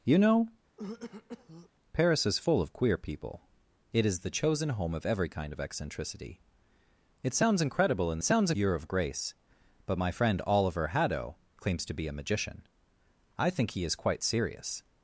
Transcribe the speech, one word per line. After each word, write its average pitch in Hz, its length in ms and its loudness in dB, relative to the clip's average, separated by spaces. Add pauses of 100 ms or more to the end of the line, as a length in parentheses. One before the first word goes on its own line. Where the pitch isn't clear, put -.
"You 135 140 6
know, 220 320 6 (1400)
Paris 160 340 2
is 101 140 0
full 151 200 2
of 78 120 -2
queer 107 260 2
people. - 440 -10 (500)
It 117 120 2
is 95 160 0
the - 120 -6
chosen 151 380 0
home 90 240 -2
of 80 120 -4
every 95 220 0
kind 76 240 -8
of 73 80 -10
eccentricity. - 800 -8 (840)
It 131 120 -2
sounds 214 280 4
incredible 131 480 2
in 80 140 -2
sounds 214 320 2
year 98 180 4
of 78 140 -2
grace, - 480 -2 (500)
but 95 120 0
my 90 120 2
friend 104 360 2
Oliver 92 420 2
Haddo 82 480 -2 (220)
claims 87 280 -2
to - 80 -6
be 78 140 -4
a 71 60 -4
magician. - 540 -6 (720)
I 170 120 2
think 143 220 0
he 92 120 -2
is 80 120 -2
quite - 280 -2
serious." - 600 -4 (200)